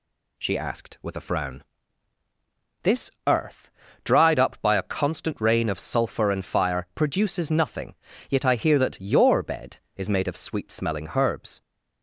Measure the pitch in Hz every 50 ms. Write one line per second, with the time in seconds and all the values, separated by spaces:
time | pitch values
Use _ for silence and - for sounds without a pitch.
0 | _ _ _ _ _ _ _ _ - - 98 71 76 73 67 - - - - _
1 | - 82 - 78 - - 90 80 73 67 64 67 - _ _ _ _ _ _ _
2 | _ _ _ _ _ _ _ _ _ _ _ _ _ _ _ _ - 175 240 247
3 | - - _ _ _ 143 131 90 - - - - - - _ _ - - - _
4 | _ - 120 143 160 165 160 135 127 - - - - 107 107 98 - _ - -
5 | 147 147 160 - - 165 - - 110 110 113 117 117 110 98 - - - - 120
6 | 117 110 - - 110 101 98 95 92 - - 104 92 90 90 90 90 _ _ -
7 | 156 147 - 185 214 202 - - 165 - 156 160 156 - - - 65 52 - _
8 | _ - - - - - - 131 - 131 127 113 - 160 151 135 127 - - -
9 | 95 98 113 160 233 262 202 104 82 - - 55 60 - - _ _ _ _ -
10 | 95 101 101 95 92 95 87 - - - - 104 - - - - 95 82 78 76
11 | 76 78 - 131 139 113 78 69 - - - - _ _ _ _ _ _ _ _